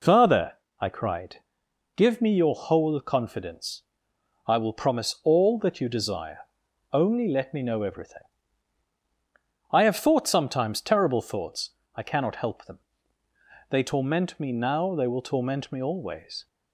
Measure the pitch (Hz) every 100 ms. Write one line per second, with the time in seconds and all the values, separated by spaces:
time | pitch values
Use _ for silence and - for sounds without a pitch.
0 | - 214 233 113 80 - _ _ 95 -
1 | 110 85 90 - _ _ _ _ _ -
2 | 226 226 220 196 160 127 - 160 156 147
3 | - 131 113 107 92 85 - - _ _
4 | _ _ _ _ - 117 110 - 139 117
5 | 110 - 156 165 196 233 196 - 123 117
6 | 104 87 80 76 - _ _ _ _ 139
7 | 185 240 226 135 131 147 123 110 101 -
8 | - - _ _ _ _ _ _ _ _
9 | _ _ _ _ _ _ _ 160 214 -
10 | 302 311 - 185 139 135 113 104 - 214
11 | 175 120 - 101 80 - - _ _ -
12 | - 147 123 - 117 - - - _ _
13 | _ _ _ _ _ - _ 135 131 143
14 | 131 165 180 - 143 120 123 147 185 170
15 | 123 127 - 139 123 139 - 135 131 185
16 | 104 80 - - - _ _